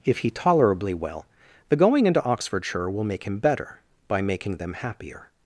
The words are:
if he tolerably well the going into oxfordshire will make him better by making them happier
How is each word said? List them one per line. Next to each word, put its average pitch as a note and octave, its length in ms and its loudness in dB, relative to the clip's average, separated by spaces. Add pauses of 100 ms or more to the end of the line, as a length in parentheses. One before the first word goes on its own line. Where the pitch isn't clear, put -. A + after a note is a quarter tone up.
if B2+ 140 2
he A#2+ 100 0
tolerably G#2 640 2
well D#2+ 340 -8 (420)
the D3+ 60 4
going A3+ 300 4
into E3 180 2
oxfordshire F#2 680 -4
will G2+ 140 -4
make G2+ 200 -4
him G2 160 -6
better - 420 -2 (260)
by G2 140 -2
making F#2+ 360 -4
them F2 160 -8
happier - 580 -12 (140)